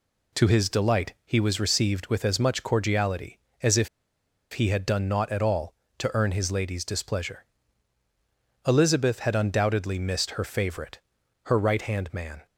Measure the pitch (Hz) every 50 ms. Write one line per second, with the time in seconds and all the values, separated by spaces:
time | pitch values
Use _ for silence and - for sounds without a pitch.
0 | _ _ _ _ _ _ _ - 120 101 117 110 98 95 - 107 101 113 117 98
1 | 87 - - _ _ _ - 117 104 107 95 - 104 - - - 117 101 101 92
2 | - - 113 104 - 104 95 - 123 131 123 - - - 120 113 104 107 101 104
3 | 104 98 92 85 - - - _ _ _ _ _ - 117 104 117 110 - _ _
4 | _ _ _ _ _ _ _ _ _ _ - - 117 95 101 98 92 - 107 101
5 | 98 95 104 101 107 - 107 101 107 110 101 82 78 - _ _ _ _ _ _
6 | - - - 113 107 101 90 101 95 90 98 98 95 92 92 87 - - 104 -
7 | - - 110 92 85 - - - _ _ _ _ _ _ _ _ _ _ _ _
8 | _ _ _ _ _ _ _ _ _ _ _ _ _ 135 127 139 160 160 156 139
9 | 123 127 117 - - 120 107 110 107 104 95 107 104 107 107 107 92 95 95 92
10 | 92 92 92 90 - - - - 95 - - 113 98 92 85 - 78 - - -
11 | _ _ _ _ _ _ _ _ _ - 123 110 101 107 107 107 - - 107 98
12 | 92 85 - 92 82 78 76 76 - _ _